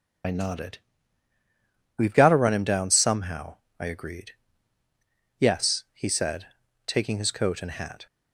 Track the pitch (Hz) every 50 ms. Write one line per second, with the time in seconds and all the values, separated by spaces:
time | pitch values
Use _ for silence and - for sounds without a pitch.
0 | _ _ _ _ - 92 90 90 95 95 90 - 82 92 - - _ _ _ _
1 | _ _ _ _ _ _ _ _ _ _ _ _ _ _ _ _ _ _ _ -
2 | 113 104 - - 135 160 170 143 123 110 107 101 101 107 101 95 95 92 - -
3 | - 117 110 107 95 87 82 76 71 80 - _ _ _ _ _ 85 87 82 -
4 | - 80 87 87 - - - _ _ _ _ _ _ _ _ _ _ _ _ _
5 | _ _ _ _ _ _ _ _ 135 117 92 - - - - - - _ _ _
6 | - 98 - - 95 80 80 85 92 - _ _ _ _ _ _ _ - - 120
7 | 107 - 110 101 104 - - - 117 95 87 - 92 87 - - 85 76 - -
8 | - _ _ _ _ _